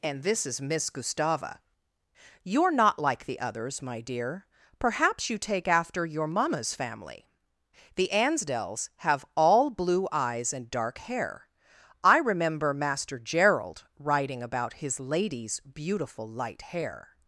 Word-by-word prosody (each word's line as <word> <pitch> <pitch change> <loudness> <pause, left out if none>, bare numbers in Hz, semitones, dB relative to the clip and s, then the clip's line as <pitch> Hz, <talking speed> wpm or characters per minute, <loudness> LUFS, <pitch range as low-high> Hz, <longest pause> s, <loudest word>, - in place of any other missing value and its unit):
"And 140 -3 -4
this 215 -1 +2
is 135 -1 -4
Miss 155 +3 -1
Gustava 155 +4 -2 0.8
you're 305 - +3
not 225 -9 +5
like 140 -5 0
the - - -7
others, 125 +3 -5
my 125 -4 -8
dear. 125 +9 -6 0.3
Perhaps 320 - +2
you 225 - -2
take 195 -3 -3
after 170 0 +3
your 155 -1 -3
mamma's 230 - 0
family - - -9 0.7
the 185 0 +1
Ansdells 255 +10 0
have 145 -5 +1
all 215 - +7
blue 180 -4 0
eyes 120 -5 0
and 125 -4 -10
dark 120 -1 -3
hair. 245 +1 -6 0.6
I - - +10
remember 160 - +1
Master 140 -1 -2
Gerald 170 - +3
writing 140 -4 0
about 120 -1 -4
his 140 -4 -4
lady's 130 - -3
beautiful 150 - -6
light 115 +3 -7
hair." - - -8
155 Hz, 135 wpm, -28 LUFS, 130-195 Hz, 0.8 s, I